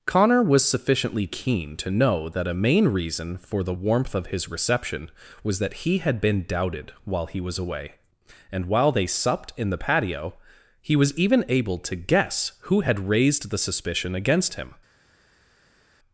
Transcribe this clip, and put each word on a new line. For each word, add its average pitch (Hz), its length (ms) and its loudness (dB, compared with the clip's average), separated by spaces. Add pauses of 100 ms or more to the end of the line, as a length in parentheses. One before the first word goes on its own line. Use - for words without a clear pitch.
Connor 233 360 4
was 139 260 4
sufficiently 120 600 0
keen 82 500 -2
to - 140 -6
know 98 380 2
that 90 180 -2
a 87 80 -2
main 143 320 4
reason 85 500 -2
for 98 260 -4
the 90 100 -2
warmth 107 440 0
of 90 120 -2
his 92 220 -6
reception - 640 -4 (320)
was 98 160 -2
that - 260 -4
he 180 140 2
had 131 220 -2
been 104 240 2
doubted 87 480 -4 (100)
while 90 240 -4
he 95 140 -6
was 90 180 -6
away, 78 360 -6 (560)
and 95 160 -4
while 120 240 4
they 101 160 0
supped - 500 -4
in 104 140 -2
the 87 60 0
patio 92 580 -2 (460)
he 151 140 0
was 139 220 4
even 208 300 4
able 107 320 0
to - 160 -6
guess 90 560 0 (100)
who 202 200 2
had 101 260 0
raised 123 420 2
the 104 80 -2
suspicion - 560 -4
against 131 400 0
him. 64 220 -12 (1400)